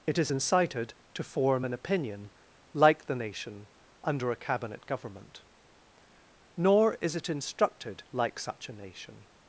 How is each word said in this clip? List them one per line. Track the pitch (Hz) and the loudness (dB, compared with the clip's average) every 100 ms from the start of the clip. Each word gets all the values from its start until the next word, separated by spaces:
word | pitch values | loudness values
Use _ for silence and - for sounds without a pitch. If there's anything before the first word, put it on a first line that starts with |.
| - | 0
It | 160 | 0
is | 147 | 0
incited | 135 - 180 175 120 117 - - | 0 2 2 2 -2 -8 -10 -14
to | - | -10
form | - 135 135 131 | -6 2 2 2
an | 127 | 0
opinion | 120 - 190 127 101 104 - - - - | -6 -2 -2 -2 -8 -14 -18 -20 -20 -8
like | 143 151 156 | 6 6 6
the | - | -2
nation | 127 110 95 120 101 104 - - - | -4 -4 -8 -10 -12 -16 -20 -20 -6
under | 151 143 123 | -4 -2 -2
a | |
Cabinet | 117 - 123 113 110 | -4 -2 -4 -4 -10
government; | - 131 113 98 107 - - _ _ _ _ _ - - - - - - | -6 -6 -6 -14 -18 -20 -20 _ _ _ _ _ -20 -20 -20 -20 -14 2
nor | 185 202 220 - | 6 6 4 2
is | 165 | -4
it | 160 - | -4 -4
instructed | 147 - - 214 - 117 95 - | -6 -6 2 0 0 -12 -12 -6
like | 123 117 - | -2 -2 -2
such | - - - | -10 -10 -14
a | |
nation. | 107 98 - - 107 107 _ | -12 -14 -14 -18 -18 -20 _